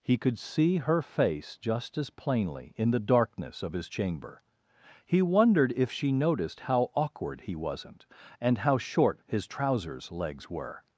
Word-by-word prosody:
He 125 - +3
could 125 -4 0
see 165 +4 +2
her 160 +1 +2
face 75 - -1
just 115 +5 -4
as 150 -3 -2
plainly 95 - -3
in 115 +1 +2
the 125 - +2
darkness 120 +1 +1
of - - -5
his 90 -2 -5
chamber. 90 - -5 0.6
He 180 +2 +3
wondered 180 - +6
if 130 -1 +1
she 140 -1 -1
noticed 150 +4 0
how 125 -2 +1
awkward 150 0 -3
he 95 -6 -7
wasn't, 80 0 -8 0.3
and 120 0 +3
how 140 -3 +3
short - - +2
his 105 -3 -3
trousers 115 - -3
legs 75 -6 -7
were. - - -8
125 Hz, 165 wpm, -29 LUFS, 100-145 Hz, 0.6 s, wondered